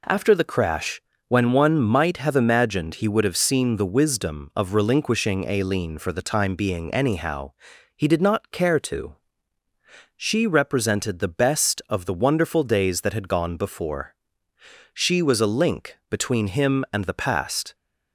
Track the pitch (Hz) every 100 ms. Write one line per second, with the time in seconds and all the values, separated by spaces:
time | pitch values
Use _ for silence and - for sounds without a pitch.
0 | - 196 - 185 - - 95 78 - -
1 | _ _ _ 123 120 127 151 160 110 127
2 | 165 175 143 139 117 117 123 98 80 -
3 | 110 107 104 85 - 131 127 107 98 110
4 | 156 123 85 76 73 - 95 104 104 139
5 | 147 113 107 95 90 98 95 95 82 78
6 | 92 82 - 107 98 90 101 87 82 123
7 | 135 90 82 71 69 _ - - _ _
8 | 151 156 196 220 _ - 180 160 - -
9 | - - _ _ _ _ _ _ _ -
10 | _ _ - 220 226 156 143 135 110 104
11 | 110 87 95 85 123 151 - - - 104
12 | 90 90 127 156 165 165 127 107 95 85
13 | 101 110 95 90 85 85 98 - 80 71
14 | - _ _ _ _ _ - - _ -
15 | - 180 156 113 107 117 165 80 - -
16 | _ 104 - 120 101 104 139 135 131 104
17 | 95 - - 87 - - - _ _ _
18 | _